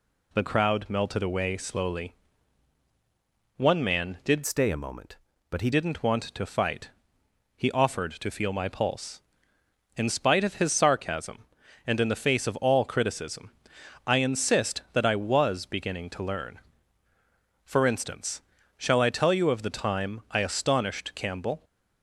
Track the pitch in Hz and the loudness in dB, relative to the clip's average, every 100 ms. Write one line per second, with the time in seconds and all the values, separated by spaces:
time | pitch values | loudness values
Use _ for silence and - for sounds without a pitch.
0 | _ _ _ - 98 113 107 107 - 101 | _ _ _ -2 2 2 4 2 -2 -2
1 | 101 104 95 92 92 95 - - 92 85 | 0 -2 -2 -2 -2 -4 -6 -4 -2 -4
2 | 87 _ _ _ _ _ _ _ _ _ | -8 _ _ _ _ _ _ _ _ _
3 | _ _ _ _ _ - 135 175 113 87 | _ _ _ _ _ 2 2 4 2 0
4 | 87 92 - 147 143 - 123 78 69 62 | -2 -6 0 0 0 0 0 0 -6 -12
5 | - - _ _ _ 87 117 147 170 156 | -16 -20 _ _ _ -2 0 0 0 -2
6 | 117 113 - - 98 - 92 73 - _ | 0 0 -4 -8 -4 0 0 -2 -14 _
7 | _ _ _ _ _ _ 127 131 131 - | _ _ _ _ _ _ -2 2 2 0
8 | 87 - 104 - 104 95 92 - 101 - | -6 -6 -8 -4 -4 -2 -4 -2 -2 -2
9 | - - _ _ _ _ _ _ _ - | -12 -16 _ _ _ _ _ _ _ -4
10 | 113 - 127 170 202 - 165 - 151 135 | -4 0 2 2 2 -2 0 4 4 2
11 | - 80 - - - _ - - - 113 | -2 -6 -8 -16 -20 _ -20 -10 -2 2
12 | 113 104 143 131 - 101 127 135 113 - | 2 2 0 0 -2 0 2 4 2 0
13 | 104 - 78 - - _ _ - - - | 0 -2 -10 -10 -16 _ _ -20 -20 -12
14 | - 131 131 131 - 202 110 - - 123 | 0 2 2 0 2 2 2 -8 -2 2
15 | 113 107 104 135 135 92 - 98 95 90 | 2 0 2 4 4 0 -6 -6 -4 -6
16 | 87 - 95 98 62 - _ _ _ _ | -8 -6 -6 -4 -8 -14 _ _ _ _
17 | _ _ _ _ _ _ - 135 131 110 | _ _ _ _ _ _ 0 2 2 0
18 | - - - - _ _ _ _ - 123 | -6 -10 -10 -12 _ _ _ _ 2 4
19 | 120 - 160 185 170 113 107 - 110 98 | 4 4 2 4 2 0 -4 -4 -2 0
20 | 98 110 - 110 95 - - 135 101 - | -2 -6 -4 -2 0 0 2 2 0 -6
21 | - - 101 92 101 156 _ _ _ _ | -12 -6 -6 -4 -6 -8 _ _ _ _